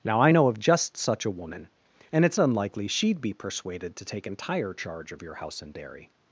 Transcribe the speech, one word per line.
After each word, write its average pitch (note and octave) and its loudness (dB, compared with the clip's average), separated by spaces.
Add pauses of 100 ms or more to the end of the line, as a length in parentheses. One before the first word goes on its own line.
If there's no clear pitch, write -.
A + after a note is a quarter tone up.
Now, A2 2
I D3+ 8
know D#3+ 8
of A2 0
just E3 2
such - -2
a G#2+ 0
woman, E2+ -12 (420)
and D#3+ 4
it's E3+ 2
unlikely G#2+ 2
she'd G#3 0
be A2 -4
persuaded F2+ -8
to G2+ -14
take G#2+ -8
entire G#2+ -4
charge E2 -10
of D2 -16
your D#2+ -12
house D#2 -12
and D2+ -16
dairy. C#2+ -14 (200)